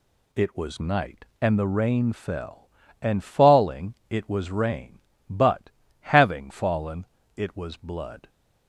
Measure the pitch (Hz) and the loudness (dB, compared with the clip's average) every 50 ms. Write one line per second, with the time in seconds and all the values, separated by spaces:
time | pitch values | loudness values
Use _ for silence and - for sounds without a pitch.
0 | _ _ _ _ _ _ _ - 101 - _ 90 82 73 - - 80 82 98 98 | _ _ _ _ _ _ _ -2 -2 -2 _ -8 -8 -8 -6 -6 -4 -2 -2 -2
1 | 76 - - _ - _ _ _ 127 113 107 104 101 98 95 104 110 117 123 123 | -4 -6 -12 _ -20 _ _ _ 0 0 2 2 0 0 0 0 0 2 2 0
2 | 120 117 110 - - - 87 69 58 52 - - _ _ _ _ _ - - _ | 0 0 -2 -4 -6 -8 -6 -6 -8 -10 -14 -20 _ _ _ _ _ -20 -18 _
3 | - 113 107 98 - - - - 139 143 143 135 107 85 65 67 87 104 120 _ | -4 -2 -2 -2 -4 -6 4 6 8 8 8 8 6 2 -4 -8 -10 -10 -12 _
4 | _ _ - 110 - - 101 101 92 87 95 104 113 113 95 - - - - - | _ _ -6 -6 -4 -4 -4 -4 -4 -4 -4 -2 -2 -2 -4 -6 -10 -18 -20 -20
5 | _ _ _ _ _ - 98 95 131 123 - - _ - _ _ _ _ _ _ | _ _ _ _ _ -12 0 2 2 2 2 0 _ -20 _ _ _ _ _ _
6 | _ - - 147 139 101 80 69 69 67 - - - 95 85 78 78 78 80 85 | _ 4 6 6 6 6 0 -8 -12 -16 -10 -4 -2 -2 -2 -2 -4 -6 -8 -10
7 | 87 _ _ _ _ _ _ - 104 95 - 98 87 82 80 - - 85 87 85 | -12 _ _ _ _ _ _ -8 -8 -8 -6 -10 -10 -10 -10 -12 -12 -10 -8 -8
8 | 73 60 58 - - _ _ _ _ _ _ _ _ | -8 -10 -14 -18 -20 _ _ _ _ _ _ _ _